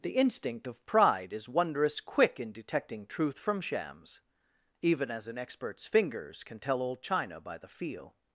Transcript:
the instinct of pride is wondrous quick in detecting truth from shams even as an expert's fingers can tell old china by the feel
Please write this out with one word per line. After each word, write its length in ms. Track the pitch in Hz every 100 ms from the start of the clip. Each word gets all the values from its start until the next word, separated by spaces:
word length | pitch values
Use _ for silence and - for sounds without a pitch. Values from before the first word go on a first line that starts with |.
the 100 | 175
instinct 560 | 254 262 - 131 117
of 200 | 131 117
pride 480 | - 220 190 95 95
is 160 | 107 110
wondrous 500 | 135 175 143 147 -
quick 400 | - - 254 -
in 140 | 113
detecting 540 | 107 - 151 - 110 101
truth 320 | - 151 -
from 220 | - 190
shams 600 | - 110 76 73 80 - _ _ _ _ _ _
even 300 | 170 151 127
as 160 | 113 110
an 120 | 120
expert's 500 | 127 - 117 98 -
fingers 580 | 214 180 113 73 -
can 160 | - 113
tell 220 | 139 131
old 200 | 127 127
china 380 | - 185 117 80
by 180 | 85 82
the 120 | -
feel 460 | - 170 92 69 _ _